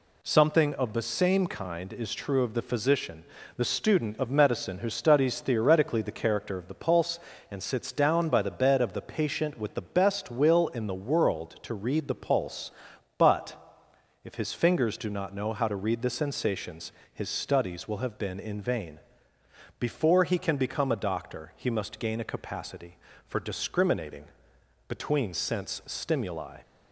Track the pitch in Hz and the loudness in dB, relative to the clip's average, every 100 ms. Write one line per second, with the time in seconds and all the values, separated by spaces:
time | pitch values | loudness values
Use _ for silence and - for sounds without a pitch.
0 | _ _ - 160 151 165 151 143 123 110 | _ _ 2 4 6 4 2 0 -2 -2
1 | - - 180 190 180 - 95 85 95 110 | -4 0 2 2 0 -4 -6 -6 -6 -6
2 | 110 - - 135 123 110 - 117 113 143 | -6 -6 0 2 2 0 -2 0 2 2
3 | - 80 - - - - 120 - 214 190 | 0 -14 -18 -20 -16 -4 -2 0 4 4
4 | 113 107 120 143 143 123 - 90 113 - | 2 -2 0 4 4 4 -4 -4 -6 0
5 | - 147 131 - - 117 120 160 - 113 | 4 6 4 0 0 2 4 4 4 0
6 | 104 - 113 104 - 95 87 92 - 170 | -2 -2 0 0 -2 -8 -8 -6 2 2
7 | 160 - - - - 98 - 123 - - | 2 -6 -14 -20 -12 -10 -4 -4 -4 0
8 | 147 170 165 123 98 90 131 135 117 101 | 2 2 4 2 2 2 2 4 2 -2
9 | - - 151 - 151 131 107 - 90 175 | -6 -4 -2 -2 -4 -4 -6 -6 -2 2
10 | 196 - - 120 151 170 170 127 107 95 | 2 0 -8 2 6 6 2 -2 -4 -4
11 | 104 165 139 80 82 - - 107 110 156 | 0 2 4 2 -6 -12 -8 -4 0 -2
12 | 139 123 - 123 73 - - - - - | -2 -6 0 0 0 -10 -14 -16 -20 -20
13 | _ _ 160 92 - - - - _ _ | _ _ 4 4 -2 -16 -20 -20 _ _
14 | _ _ - - 107 - 170 175 117 - | _ _ -12 -6 -6 2 2 4 0 0
15 | 110 101 95 98 107 107 113 98 104 117 | -4 -4 -6 -4 -4 0 -2 0 0 0
16 | 123 - 143 - 107 98 - 80 - - | 0 -2 -4 0 -2 -2 -6 -12 -14 -16
17 | - - 101 - - 139 107 87 - 101 | -20 -8 -6 -6 0 0 0 -6 -6 -4
18 | 123 - 98 92 95 104 101 123 82 76 | -4 -4 -6 -6 -6 -6 -4 -4 -6 -14
19 | _ _ _ _ _ - - _ 120 - | _ _ _ _ _ -20 -20 _ -6 2
20 | 160 180 170 175 - 143 135 - 135 107 | 4 4 4 0 0 0 -2 0 0 0
21 | 104 92 - 82 80 - 127 113 101 - | 0 -2 -6 -14 -14 -6 -2 -2 -4 -4
22 | 110 113 - - - 92 - 92 87 - | -4 -4 -6 -8 -6 -8 -8 -12 -14 -18
23 | - - _ 110 101 - - - 185 104 | -20 -20 _ -4 -4 -6 -4 0 2 2
24 | 78 71 76 _ _ _ _ _ _ - | -2 -10 -16 _ _ _ _ _ _ -10
25 | - 151 107 87 - 110 95 - - - | -2 0 0 -4 -4 -4 -4 -10 -10 -12
26 | - 151 98 82 69 69 - _ _ | -2 -2 -2 -6 -8 -14 -20 _ _